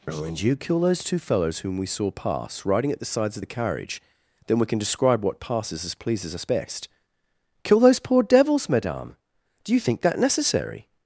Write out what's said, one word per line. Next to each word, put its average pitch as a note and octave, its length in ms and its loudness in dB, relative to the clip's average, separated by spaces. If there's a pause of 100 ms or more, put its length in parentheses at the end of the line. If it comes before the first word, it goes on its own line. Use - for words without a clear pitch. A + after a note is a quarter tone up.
"And D#2+ 340 -6
you A#2+ 140 2
kill E3+ 240 -2
those F3 240 2
two F3+ 160 -4
fellows F2 400 0
whom F#2+ 180 -6
we F#2+ 80 -2
saw G2 260 -4
pass, C#2+ 540 -6
riding A2+ 260 0
at - 80 -6
the - 60 -8
sides G#2+ 320 -4
of G2 60 -10
the - 60 -10
carriage, F2 540 -6 (460)
then A2+ 120 2
we A2 80 2
can A2 120 -2
describe A2+ 440 0
what G2 160 -4
passes F#2+ 460 -6
as E2 100 -10
pleases G2+ 400 -6
us E2+ 100 -12
best." - 460 -6 (760)
"Kill G#3+ 180 6
those B3+ 180 8
poor B3+ 240 2
devils, C#4 460 4
madame! D#2 480 -2 (480)
do G#3+ 80 -2
you B3+ 80 4
think A#2 220 0
that F3 160 2
necessary?" B2 680 -2 (180)